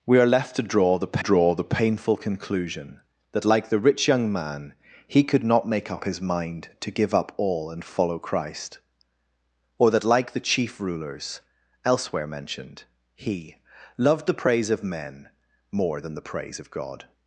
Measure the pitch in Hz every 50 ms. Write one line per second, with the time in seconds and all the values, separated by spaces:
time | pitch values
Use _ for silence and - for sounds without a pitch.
0 | _ - 123 123 123 120 123 131 135 - - - 117 101 - 104 92 90 92 90
1 | 95 90 - 101 - - 101 90 85 87 87 80 87 - - - 113 113 110 104
2 | - - 107 - - 110 101 95 - - 101 92 87 82 - 78 71 71 71 -
3 | _ _ _ _ _ _ - 107 104 107 110 110 - - 113 104 101 143 139 -
4 | - - 135 123 117 107 101 90 78 76 73 73 73 71 - _ _ _ - -
5 | _ _ - 143 143 - - 135 117 113 117 117 - 113 110 104 104 - 92 -
6 | - 101 87 82 95 90 87 87 85 82 85 82 - - _ _ - 107 98 -
7 | 107 95 101 92 82 - - - 104 98 90 82 78 80 82 82 82 - - -
8 | 90 87 85 80 - - - 87 76 76 76 - - - - - _ _ _ _
9 | _ _ _ _ _ _ _ _ _ _ _ _ _ _ _ _ 123 113 104 110
10 | 101 113 117 127 127 - - - - - - 131 120 113 - - 101 92 87 80
11 | 78 71 69 73 - - - - _ _ _ _ _ _ _ _ _ 127 127 123
12 | - - - 85 76 76 73 71 71 73 - - 65 65 71 - - _ _ _
13 | _ _ _ _ - 120 101 87 80 80 - _ _ _ - - - - _ -
14 | 123 139 165 151 151 - 160 - - 127 120 117 110 104 113 98 104 95 87 80
15 | 73 67 69 69 - - _ _ _ _ _ _ _ _ - 101 95 85 76 73
16 | 73 80 78 73 - - - 82 71 73 76 - 78 _ - 82 67 67 67 -
17 | - _ _ _ _